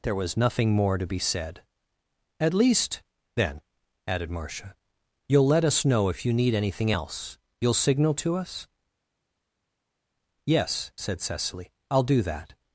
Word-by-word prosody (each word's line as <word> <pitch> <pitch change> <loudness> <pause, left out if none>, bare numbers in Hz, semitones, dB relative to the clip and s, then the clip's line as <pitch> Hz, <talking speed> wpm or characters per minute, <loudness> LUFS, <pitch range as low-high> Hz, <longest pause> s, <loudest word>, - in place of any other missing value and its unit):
There 110 -4 -2
was 90 -3 -3
nothing 120 -1 +2
more 100 -2 +2
to 95 - -4
be 90 +1 -5
said. 80 -4 -2 0.8
"At 160 +3 +1
least, 230 +1 +3 0.3
then," 75 +2 -1 0.5
added 85 -2 -4
Marcia, 85 +4 -9 0.5
"you'll 140 0 +5
let 160 +3 +4
us 145 -2 +3
know 110 -8 +3
if 90 - -7
you 120 - +1
need 120 0 +2
anything 105 +1 -1
else 95 -9 -4 0.2
you'll 120 -1 +3
signal 150 +2 +3
to 170 +5 -1
us?" 185 -2 -8 1.8
"Yes," - - 0
said - - -6
Cecily, 90 0 -5 0.2
"I'll 135 -1 +3
do 130 -2 +3
that." 80 -4 -8
115 Hz, 145 wpm, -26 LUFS, 95-140 Hz, 1.8 s, you'll